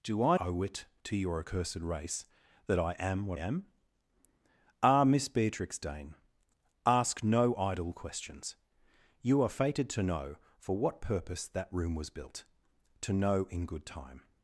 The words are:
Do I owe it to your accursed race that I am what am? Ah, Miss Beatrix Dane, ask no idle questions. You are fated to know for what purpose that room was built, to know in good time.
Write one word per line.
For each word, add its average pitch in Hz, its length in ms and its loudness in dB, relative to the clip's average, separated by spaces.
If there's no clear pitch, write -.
Do 110 200 0
I 165 140 6
owe 90 240 0
it - 240 -6
to - 120 -4
your 90 240 0
accursed 87 360 -4
race 82 500 -6
that 95 100 4
I 87 220 0
am 95 260 -2
what 87 140 -4
am? 107 320 -4
Ah, 135 220 8
Miss 139 240 4
Beatrix 107 500 0
Dane, 73 360 -8
ask 120 380 2
no 120 320 4
idle 90 360 -2
questions. - 640 -12
You 135 200 6
are 110 80 4
fated 139 400 0
to 104 140 0
know 73 320 -2
for 95 200 -2
what 147 240 -2
purpose - 460 -4
that 92 240 -6
room 85 240 0
was 76 140 -6
built, - 340 -14
to - 100 -2
know 98 380 2
in 87 160 -4
good 78 200 -8
time. 65 360 -12